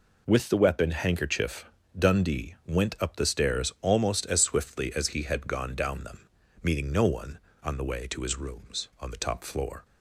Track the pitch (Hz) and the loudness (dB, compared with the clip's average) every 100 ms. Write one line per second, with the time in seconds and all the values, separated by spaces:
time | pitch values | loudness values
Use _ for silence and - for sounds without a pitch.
0 | _ _ - 113 - 104 98 85 82 80 | _ _ 2 2 4 6 6 6 0 2
1 | 92 85 73 - - - - _ _ 95 | 0 0 -2 -2 -2 -4 -18 _ _ 4
2 | 92 98 85 67 - - - 82 107 - | 4 6 2 0 -6 -14 -2 2 2 0
3 | 82 - - - 69 62 67 - 92 110 | -6 0 -2 2 0 0 -4 -4 2 4
4 | 104 104 - 90 - 73 - - 65 76 | 4 0 0 2 2 0 -2 -6 -4 -2
5 | 71 76 69 76 67 64 65 65 69 67 | -2 -4 -4 -4 -4 -6 -6 -4 -4 -6
6 | 62 - _ _ _ - 87 73 69 82 | -10 -16 _ _ _ -4 -2 0 0 2
7 | 110 62 60 80 _ _ - 67 67 62 | 2 2 -8 -14 _ _ -8 -4 -4 -6
8 | 64 64 64 65 69 62 - - - _ | -6 -6 -4 -4 -6 -12 -10 -10 -10 _
9 | 65 60 - 58 - 73 65 64 _ _ | -12 -6 -6 -6 -6 -4 -4 -8 _ _